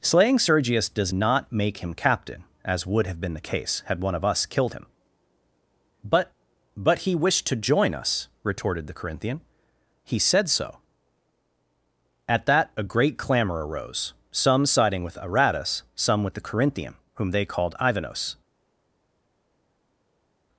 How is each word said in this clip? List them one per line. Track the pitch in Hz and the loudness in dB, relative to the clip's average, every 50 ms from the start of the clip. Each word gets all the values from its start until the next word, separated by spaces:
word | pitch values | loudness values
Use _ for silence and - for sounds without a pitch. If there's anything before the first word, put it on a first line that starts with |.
| - | 0
Slaying | - - 170 202 247 269 240 | 4 6 6 6 6 4 2
Sergius | - - 156 151 135 120 120 113 107 - | 4 4 4 4 4 2 2 0 0 0
does | _ 107 101 90 | _ -2 -2 0
not | 90 92 107 110 127 135 - _ | 0 2 2 2 2 2 0 _
make | 117 104 104 107 101 - | -2 0 0 0 -2 -4
him | - 87 | -8 -8
captain, | 80 - - 139 120 - - - 62 - 87 _ _ _ _ | -8 0 2 2 2 2 -2 -14 -14 -14 -16 _ _ _ _
as | 95 92 87 - | -4 -2 -2 -2
would | 90 101 113 104 | 0 0 0 0
have | 92 90 82 | -2 -4 -6
been | 90 87 | -6 -6
the | 80 76 | -6 -8
case | - - - 87 - - - - - | -6 -4 -6 -4 -4 -6 -8 -8 -4
had | - 98 87 | -6 -4 -2
one | 90 95 92 | -2 -2 -2
of | 80 90 | 0 0
us | 104 98 - - | 0 0 0 -4
killed | - - 139 131 113 | -2 -2 -2 -2 -2
him.' | - - - _ _ _ _ _ _ _ _ _ _ _ _ _ _ _ _ _ _ _ _ _ _ _ - | -4 -10 -16 _ _ _ _ _ _ _ _ _ _ _ _ _ _ _ _ _ _ _ _ _ _ _ -4
'But | 101 160 180 - _ _ _ _ _ _ _ _ _ _ | 0 0 0 0 _ _ _ _ _ _ _ _ _ _
But | 107 95 151 170 165 | 0 2 2 2 2
he | - 190 180 | 0 0 0
wished | 160 151 190 - - - | 2 2 2 0 0 -2
to | - 135 | -2 -4
join | 113 104 120 143 185 208 117 78 | -2 0 0 2 2 2 0 -2
us,' | 65 57 - - - - _ _ _ _ | -4 -4 -4 -6 -6 -8 _ _ _ _
retorted | 107 98 - - 104 90 85 78 | -4 -4 -2 -2 -2 -2 -2 -6
the | 76 80 | -10 -10
Corinthian. | - - 85 78 78 - 110 131 165 - _ _ _ _ _ _ _ _ _ _ _ _ | -8 -8 -8 -8 -6 -6 -6 -6 -8 -12 _ _ _ _ _ _ _ _ _ _ _ _
'He | - 127 | -4 -2
said | - - - - 190 208 156 | -2 0 2 2 2 2 2
so.' | - - - - - - _ _ _ _ _ _ _ _ _ _ _ _ _ _ _ _ _ _ _ _ _ _ _ _ _ _ _ _ _ | -2 -2 -4 -8 -10 -20 _ _ _ _ _ _ _ _ _ _ _ _ _ _ _ _ _ _ _ _ _ _ _ _ _ _ _ _ _
At | - 117 117 - | 0 0 0 2
that | - 139 156 165 - _ | 2 2 2 2 0 _
a | - | -6
great | 104 - - 117 131 156 127 - | -6 0 2 2 2 2 0 -4
clamor | - - 131 123 113 98 85 82 76 | -2 2 2 2 2 2 -2 -4 -4
arose, | 76 78 69 57 57 - - - - - _ _ _ | -4 -6 -6 -8 -8 -8 -8 -8 -8 -10 _ _ _
some | - - - 139 131 135 143 | -6 0 2 4 4 4 4
siding | 135 - 135 113 104 95 90 87 | 2 4 4 4 2 2 -2 -4
with | 85 - - | -6 -8 -10
Aratus, | - 90 92 123 139 120 85 71 69 - - - - _ _ | -8 -2 2 4 4 4 2 -2 -4 -6 -8 -8 -10 _ _
some | - - - 107 104 104 | -2 0 2 2 2 2
with | 95 - | -2 -4
the | 104 | -6
Corinthian, | - - - 110 131 147 - - 76 60 - _ _ _ _ | -10 -2 0 2 2 2 0 -2 -8 -8 -12 _ _ _ _
whom | - 107 92 | -4 -4 0
they | 90 101 101 | 0 0 -2
called | - - - 87 87 - - | -2 -2 -2 -2 -2 -2 0
Ivanos. | 127 127 110 98 80 57 50 - - - - _ _ _ _ _ _ _ _ _ _ _ _ _ _ _ _ _ _ _ _ _ _ _ _ _ _ _ _ _ _ _ _ _ _ _ _ _ _ _ _ _ _ _ _ | 0 0 0 0 -4 -6 -8 -8 -10 -10 -10 _ _ _ _ _ _ _ _ _ _ _ _ _ _ _ _ _ _ _ _ _ _ _ _ _ _ _ _ _ _ _ _ _ _ _ _ _ _ _ _ _ _ _ _